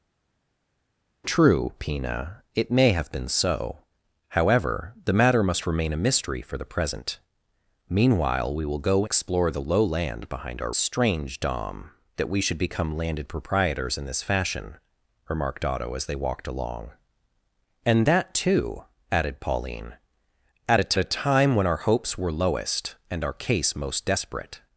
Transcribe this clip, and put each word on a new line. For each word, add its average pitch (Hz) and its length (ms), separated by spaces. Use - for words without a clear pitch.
"True, 85 540
Pina, 65 640
it 113 180
may 127 200
have 85 200
been 64 160
so. - 520
However, 87 640
the 92 80
matter 117 300
must 90 240
remain 80 260
a 80 100
mystery 71 380
for 69 160
the 69 100
present. 73 520
Meanwhile 78 640
we 78 120
will 73 140
go 98 260
explore 90 480
the 71 100
low 85 220
land 78 460
behind 64 320
our 58 140
strange, 82 640
Dom, 52 520
that 76 120
we 98 120
should 87 160
become 80 400
landed 80 320
proprietors 78 680
in 73 80
this 65 180
fashion?" 92 520
remarked 73 340
Otto, 62 320
as 67 100
they 73 100
walked 67 320
along. 58 440
"And 113 200
that, 170 280
too," 170 500
added 76 300
Pauline, 58 540
"at 113 140
a 98 200
a - 160
time 139 400
when 98 120
our 82 160
hopes - 360
were 90 140
lowest 78 640
and 82 160
our 71 80
case - 420
most 69 300
desperate." - 560